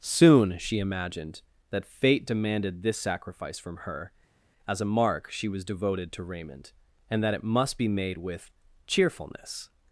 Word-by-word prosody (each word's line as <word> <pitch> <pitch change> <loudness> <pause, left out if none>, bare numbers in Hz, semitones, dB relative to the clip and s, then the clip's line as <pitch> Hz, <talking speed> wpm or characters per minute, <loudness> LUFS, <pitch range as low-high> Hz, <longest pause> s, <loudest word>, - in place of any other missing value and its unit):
Soon 130 - +8
she 105 +5 -2
imagined, 90 -5 -5 0.3
that 100 -1 -4
fate 135 +6 +3
demanded 105 -5 -2
this 110 +1 0
sacrifice - - -6
from 85 -1 -12
her, - - -9 0.6
as - - -2
a 105 - -1
mark 115 +1 +1
she 110 - -4
was 95 -2 -6
devoted 95 -4 -3
to 90 - -9
Raymond, 80 -6 -12 0.4
and 110 -1 0
that 105 -1 +2
it 105 - -5
must 130 +4 +1
be 120 -3 +1
made 95 -3 -2
with 90 +3 -9 0.3
cheerfulness. - - -1
100 Hz, 155 wpm, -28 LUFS, 90-110 Hz, 0.6 s, Soon